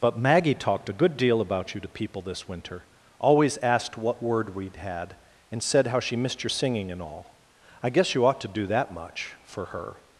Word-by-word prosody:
But 120 -1 +3
Maggie 145 +3 +5
talked 100 -2 -2
a - - -4
good 160 - +2
deal 120 -3 +4
about 95 -2 -3
you 100 - -8
to - - -10
people 105 -3 -8
this 90 -1 -9
winter; 90 -1 -12 0.3
always 145 0 +5
asked 120 -1 +1
what 115 +1 -3
word 110 -4 -1
we'd 95 -1 -9
had, 90 0 -9 0.3
and 115 +1 -7
said 135 -1 +4
how 125 +1 +1
she 120 0 -2
missed 125 +1 -2
your 115 - -1
singing 115 -8 -1
and 90 0 -10
all. 75 -2 -14 0.4
I 120 - 0
guess 185 +6 +3
you 125 -3 +3
ought 135 0 +4
to - - -7
do 105 -3 -4
that - - 0
much - - -9
for - - -9
her." - - -10
115 Hz, 220 wpm, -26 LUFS, 95-125 Hz, 0.4 s, Maggie